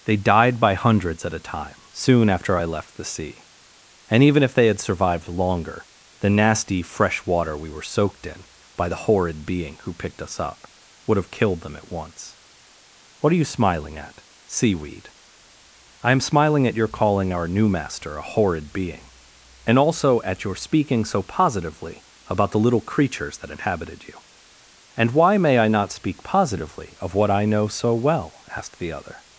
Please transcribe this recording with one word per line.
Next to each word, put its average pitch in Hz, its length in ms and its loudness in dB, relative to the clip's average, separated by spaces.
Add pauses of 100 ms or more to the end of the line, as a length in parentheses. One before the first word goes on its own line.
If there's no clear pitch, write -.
They 110 120 2
died 113 420 4
by 110 140 4
hundreds 92 520 0
at 85 80 -6
a 78 60 -8
time 73 360 -10 (180)
soon 120 360 4
after 92 280 0
I 87 100 0
left 78 300 -8
the - 80 -12
sea; - 420 -12 (640)
and 117 140 6
even 147 180 6
if 131 120 0
they 120 140 4
had 104 120 2
survived 87 480 -2
longer, 87 580 -4 (340)
the 98 100 2
nasty 104 520 2
fresh - 440 -2
water 82 320 -2
we 80 100 -10
were 76 140 -12
soaked - 440 -2
in 92 200 -14 (300)
by 87 120 -2
the 85 160 -8
horrid 85 400 0
being 85 380 -6
who 92 100 -10
picked - 300 -12
us - 180 -12
up, - 280 -8 (380)
would 107 120 2
have 92 140 -4
killed 95 280 0
them 76 160 -14
at - 160 -16
once. - 460 -12 (840)
What 151 140 2
are 180 60 2
you 151 40 2
smiling 78 540 -2
at?" - 240 -18 (240)
Seaweed. 85 640 -4 (920)
"I 120 100 2
am 131 100 4
smiling 151 440 4
at 110 120 -2
your 110 100 0
calling 98 460 0
our 85 140 -2
new 104 200 2
master 76 480 -4
a 76 140 -12
horrid 82 420 0
being, 90 380 -8 (560)
and 123 120 4
also 139 440 2
at 95 240 -6
your 95 100 -4
speaking 139 480 0
so 104 180 -2
positively 90 840 -4 (220)
about 101 240 0
the 107 80 2
little 117 220 4
creatures - 580 -2
that - 100 -14
inhabited 82 560 -8
you." - 160 -20 (720)
"And 117 160 2
why 170 240 4
may 151 220 4
I 110 100 4
not 104 240 2
speak - 320 -8
positively - 800 -2
of 87 120 -6
what 101 160 4
I 101 140 2
know 107 240 2
so 117 260 -2
well?" 117 560 -2
asked - 280 -14
the 82 160 -8
other. - 320 -16 (140)